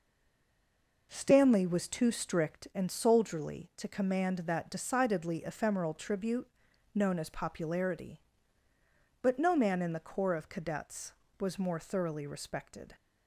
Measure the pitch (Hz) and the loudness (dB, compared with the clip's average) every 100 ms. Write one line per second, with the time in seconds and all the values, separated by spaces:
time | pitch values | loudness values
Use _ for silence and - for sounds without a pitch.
0 | _ _ _ _ _ _ _ _ _ _ | _ _ _ _ _ _ _ _ _ _
1 | _ - - 277 269 208 180 170 - - | _ -8 6 8 8 6 4 0 -2 0
2 | 240 220 - 180 156 - - 196 185 - | 2 2 -2 0 0 -4 -10 -4 -4 2
3 | 233 233 220 165 147 143 - - 214 - | 6 6 4 -4 -6 -10 -14 -12 -10 -4
4 | 190 190 185 185 170 165 - 180 - 254 | 0 0 0 -2 -2 -4 -4 -10 -2 2
5 | 254 185 170 165 - - 220 196 165 160 | 2 2 -2 -4 -6 -2 0 0 -2 -4
6 | - 208 220 240 - _ _ _ _ 202 | -6 -4 -2 -4 -6 _ _ _ _ 0
7 | 202 175 156 - 165 - 160 175 185 160 | 0 0 -6 -6 -8 -6 -4 -2 -2 -4
8 | 131 156 _ _ _ _ _ _ _ _ | -10 -16 _ _ _ _ _ _ _ _
9 | _ _ 254 254 339 339 208 180 175 165 | _ _ 0 4 2 4 4 2 -2 -4
10 | - - 190 160 - - 165 151 - - | -6 -2 0 0 -4 -8 -6 -6 -8 -14
11 | - _ _ _ 196 - 185 165 - 196 | -14 _ _ _ -6 -2 -4 -4 -4 -2
12 | 170 151 143 143 - 143 - - - - | -2 -4 -8 -10 -8 -10 -10 -18 -18 -20
13 | _ _ | _ _